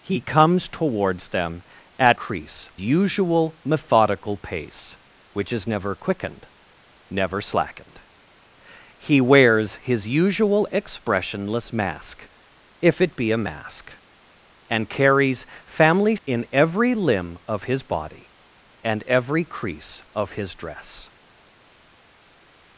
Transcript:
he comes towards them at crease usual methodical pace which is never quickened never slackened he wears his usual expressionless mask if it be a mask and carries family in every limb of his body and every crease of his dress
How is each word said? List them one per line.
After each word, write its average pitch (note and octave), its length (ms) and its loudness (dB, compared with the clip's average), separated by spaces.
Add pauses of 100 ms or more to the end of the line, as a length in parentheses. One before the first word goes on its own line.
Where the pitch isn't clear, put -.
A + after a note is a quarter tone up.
he B2+ 180 -4
comes D#3+ 480 2
towards G2+ 600 -2
them E2+ 340 -4 (380)
at B2 200 6
crease - 680 -6
usual E3 840 0
methodical A2 720 2
pace - 640 -10 (340)
which G2+ 200 -4
is A2+ 140 -4
never G2+ 300 -4
quickened - 540 -6 (600)
never F#2+ 300 -2
slackened - 600 -6 (960)
he C#3+ 240 2
wears A#2+ 540 6
his A2 320 -2
usual G3 640 2
expressionless G#2 1000 -4
mask F#2 580 -6 (520)
if F3 180 2
it F#3 160 0
be A2+ 140 -2
a A2+ 80 0
mask - 560 -10 (760)
and A2 200 -2
carries C3+ 560 2 (200)
family G3 500 4 (100)
in A#2+ 260 -2
every E3+ 420 2
limb G2 440 0 (100)
of G#2+ 160 -4
his C3 180 -2
body - 480 -8 (540)
and G#2+ 200 -2
every B2+ 420 0
crease - 580 -10 (100)
of G#2 180 -4
his G2 220 -8
dress - 560 -14 (1700)